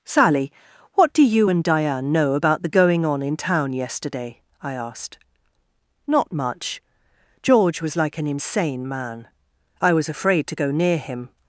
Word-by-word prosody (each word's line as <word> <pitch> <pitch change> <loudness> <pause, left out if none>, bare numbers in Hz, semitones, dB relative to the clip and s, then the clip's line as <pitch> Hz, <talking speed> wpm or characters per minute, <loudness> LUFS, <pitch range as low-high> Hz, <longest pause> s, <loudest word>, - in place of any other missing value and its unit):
"Sally, 140 -2 +3 0.4
what 355 -6 +5
do 310 - +6
you 220 -6 +4
and 175 -3 +1
Diane 150 -4 0
know 150 -4 +2
about 155 +2 +1
the 170 - -4
going 175 -2 +4
on 145 -2 -1
in 140 +2 -3
town 160 -7 -1
yesterday?" 125 -1 -7 0.2
I 140 -2 -7
asked. 120 -2 -9 0.9
"Not 295 0 +1
much. - - -5 0.6
George 205 - +4
was 160 0 -5
like 160 -2 -1
an 155 -2 -4
insane 140 -2 -3
man. 120 -4 -8 0.5
I 180 - +4
was 160 -2 0
afraid 170 0 0
to - - -7
go 145 -3 -2
near 170 +3 +1
him. 125 -4 -9
155 Hz, 160 wpm, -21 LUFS, 135-175 Hz, 0.9 s, do